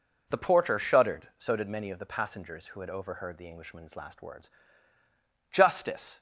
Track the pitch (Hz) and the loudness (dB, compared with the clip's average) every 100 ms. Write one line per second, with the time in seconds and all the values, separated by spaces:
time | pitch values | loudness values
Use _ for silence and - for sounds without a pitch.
0 | _ _ _ 123 - 175 170 104 - 135 | _ _ _ -6 4 4 4 -2 6 6
1 | 110 76 - _ - 110 101 107 101 90 | 6 0 -12 _ -2 -2 -2 -6 -6 -10
2 | 98 - 107 104 80 80 - 101 90 95 | -8 -6 -6 -8 -12 -14 -14 -12 -10 -8
3 | 95 92 90 85 87 85 80 85 80 - | -10 -10 -10 -12 -14 -14 -16 -16 -14 -14
4 | 73 - - 67 - _ _ _ _ _ | -14 -16 -16 -16 -20 _ _ _ _ _
5 | _ _ _ _ _ - 180 - - - | _ _ _ _ _ 6 6 6 -6 -8
6 | - - | -12 -12